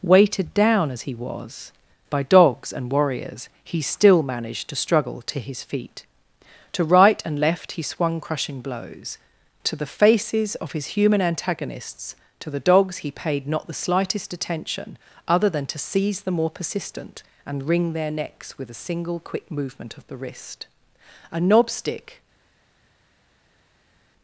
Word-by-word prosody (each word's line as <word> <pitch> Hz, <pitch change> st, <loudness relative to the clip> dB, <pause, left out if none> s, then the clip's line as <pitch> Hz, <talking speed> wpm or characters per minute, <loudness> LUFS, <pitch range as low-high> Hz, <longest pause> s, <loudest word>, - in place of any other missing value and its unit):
Weighted 190 Hz, 0 st, +5 dB
down 210 Hz, -6 st, +4 dB
as 125 Hz, -2 st, -7 dB
he 135 Hz, -, -6 dB
was 120 Hz, +1 st, -10 dB, 0.4 s
by 140 Hz, -1 st, -1 dB
dogs 155 Hz, -3 st, +6 dB
and 125 Hz, 0 st, -7 dB
warriors 140 Hz, -2 st, -2 dB
he 165 Hz, -, -4 dB
still 180 Hz, +3 st, +6 dB
managed 120 Hz, -3 st, -6 dB
to 150 Hz, -, -9 dB
struggle 145 Hz, -4 st, +1 dB
to 140 Hz, +4 st, -5 dB
his 130 Hz, 0 st, -8 dB
feet. -, -, -9 dB, 0.7 s
To 175 Hz, -, 0 dB
right 185 Hz, +6 st, +7 dB
and 150 Hz, -2 st, -3 dB
left 155 Hz, +4 st, 0 dB
he 165 Hz, -, -6 dB
swung 165 Hz, +1 st, -2 dB
crushing 145 Hz, -4 st, -4 dB
blows 125 Hz, -2 st, -9 dB, 0.5 s
to -, -, 0 dB
the 150 Hz, 0 st, -5 dB
faces 220 Hz, +4 st, +3 dB
of -, -, -8 dB
his 155 Hz, -3 st, -5 dB
human 210 Hz, 0 st, +3 dB
antagonists, 170 Hz, -3 st, -4 dB, 0.2 s
to -, -, -9 dB
the 140 Hz, -1 st, -5 dB
dogs 185 Hz, 0 st, +5 dB
he 145 Hz, -, -6 dB
paid 145 Hz, -2 st, -4 dB
not 155 Hz, +1 st, -3 dB
the -, -, -9 dB
slightest 185 Hz, +2 st, -1 dB
attention 170 Hz, -2 st, -6 dB, 0.3 s
other 180 Hz, +5 st, +4 dB
than 150 Hz, -5 st, -4 dB
to 155 Hz, -, -6 dB
seize 195 Hz, +6 st, -1 dB
the 185 Hz, -, -4 dB
more 160 Hz, -2 st, 0 dB
persistent 180 Hz, +4 st, -7 dB, 0.2 s
and 140 Hz, 0 st, -6 dB
wring 170 Hz, 0 st, +1 dB
their 160 Hz, -1 st, -3 dB
necks 150 Hz, 0 st, -8 dB
with 135 Hz, -3 st, -9 dB
a 120 Hz, -, -12 dB
single 170 Hz, -1 st, -5 dB
quick 165 Hz, -, -9 dB
movement 135 Hz, -5 st, -8 dB
of -, -, -20 dB
the -, -, -11 dB
wrist. -, -, -11 dB, 0.6 s
A 165 Hz, +1 st, -4 dB
knob 225 Hz, +6 st, +6 dB
stick -, -, -7 dB
165 Hz, 155 wpm, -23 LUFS, 145-185 Hz, 0.7 s, right